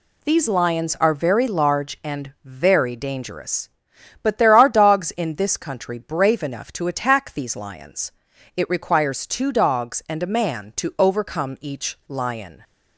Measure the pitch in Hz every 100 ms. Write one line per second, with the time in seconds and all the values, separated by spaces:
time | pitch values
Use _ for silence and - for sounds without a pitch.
0 | _ _ - 330 240 185 175 165 165 -
1 | 156 147 170 214 262 180 147 143 143 -
2 | 151 143 139 _ 135 131 175 180 123 120
3 | 135 135 123 80 - - - _ _ _
4 | - _ 220 208 226 214 262 214 202 196
5 | 170 - 165 151 196 - - 127 - 120
6 | - 160 202 226 143 120 - - 175 175
7 | 247 269 - - 123 117 101 85 71 -
8 | - _ _ _ _ - 175 180 - 160
9 | 147 131 - - 277 233 165 127 120 -
10 | - 160 180 226 202 113 101 - 175 -
11 | 190 190 202 165 135 135 143 139 - -
12 | _ 135 123 117 92 71 101 _ _